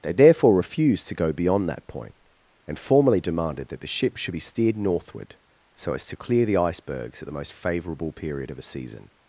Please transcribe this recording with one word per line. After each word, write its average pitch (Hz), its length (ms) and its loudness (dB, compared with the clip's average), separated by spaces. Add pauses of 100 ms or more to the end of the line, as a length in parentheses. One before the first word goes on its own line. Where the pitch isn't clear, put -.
They 78 120 -4
therefore 131 420 8
refused 113 520 2
to - 80 -8
go 80 160 0
beyond 90 380 2
that - 180 -8
point, 58 280 -12 (520)
and 76 120 -8
formally 131 420 4
demanded 82 480 -4
that - 120 -12
the - 60 -14
ship - 300 -4
should - 180 -6
be 85 80 -6
steered 113 360 0
northward 87 600 -4 (380)
so - 180 -6
as - 140 -6
to - 100 -6
clear 120 300 0
the 104 100 2
icebergs 73 680 -2
at - 60 -12
the 69 60 -10
most 73 200 -8
favourable 82 600 -6
period 69 380 -8
of 64 80 -12
a - 40 -10
season. 55 480 -12 (180)